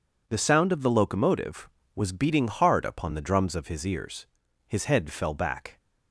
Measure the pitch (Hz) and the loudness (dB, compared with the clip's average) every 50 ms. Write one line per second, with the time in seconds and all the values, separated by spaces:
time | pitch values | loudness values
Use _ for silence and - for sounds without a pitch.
0 | _ _ _ _ _ _ 113 107 - - 147 156 175 190 185 147 131 123 120 110 | _ _ _ _ _ _ -4 -2 2 4 4 4 4 2 0 0 0 2 4 4
1 | 101 - - 95 120 180 175 - - - - - - - _ _ _ _ _ - | 4 2 2 0 2 2 2 0 -4 -8 -10 -12 -18 -20 _ _ _ _ _ -4
2 | 104 90 92 90 135 160 156 151 123 107 - - 170 180 131 85 73 - - - | -4 -4 0 0 0 2 2 2 0 0 2 4 4 4 4 4 0 -4 -8 -6
3 | - 82 78 78 76 - 95 98 95 90 - 85 71 - 87 76 85 98 92 69 | -6 -6 -6 -6 -2 2 2 2 2 2 -2 -6 -6 -6 -8 -6 -4 -4 -4 -4
4 | 50 - - - - _ _ _ _ _ _ _ _ _ - 98 - - 147 120 | -6 -10 -14 -16 -18 _ _ _ _ _ _ _ _ _ -6 -4 0 2 0 0
5 | 80 73 - - 92 78 76 73 87 78 65 - _ - - _ _ _ _ _ | 0 -2 -6 -4 -4 -4 -2 -2 -4 -4 -4 -6 _ -20 -20 _ _ _ _ _
6 | _ _ | _ _